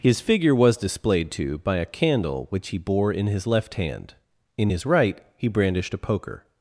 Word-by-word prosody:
His 125 -4 +4
figure 170 -11 +4
was 120 -2 +6
displayed 95 -4 -1
to 70 +2 -4
by 95 +5 -2
a 85 -2 -1
candle 85 - -1
which 95 0 -5
he 100 - -4
bore 100 +3 0
in 100 0 -2
his 100 -2 -2
left 110 -1 0
hand; 80 -7 -6 0.4
in 105 -1 +1
his 90 -4 -2
right - - +2
he - - -2
brandished 95 -4 0
a - - -5
poker. - - -5
100 Hz, 200 wpm, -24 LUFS, 90-115 Hz, 0.4 s, was